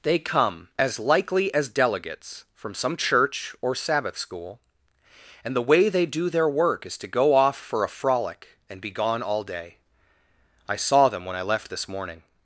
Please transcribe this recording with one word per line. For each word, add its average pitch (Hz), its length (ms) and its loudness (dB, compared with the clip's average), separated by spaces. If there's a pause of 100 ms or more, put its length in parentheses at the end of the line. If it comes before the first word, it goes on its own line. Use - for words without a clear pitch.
"They 160 160 2
come, 104 500 0 (100)
as 131 200 0
likely 180 540 2
as 143 160 0
delegates, 98 840 -2
from 104 200 -12
some 135 240 -4
church - 640 0
or 127 140 -2
Sabbath 143 420 -2
school, 90 420 -10 (840)
and 131 120 -6
the 123 60 2
way 160 280 6
they 180 160 2
do 160 240 -2
their 160 200 2
work 147 360 0
is - 140 -12
to 107 80 -10
go 131 260 4
off 135 240 4
for - 260 -2
a 95 60 0
frolic 120 680 -2 (120)
and 95 120 -12
be 104 100 -8
gone 113 300 -2
all 104 220 -2
day. 87 340 -10 (920)
I 104 80 -2
saw 139 340 4
them 92 160 -6
when 92 100 -6
I 92 60 -4
left 104 280 -2
this - 180 -8
morning. 92 360 -10 (220)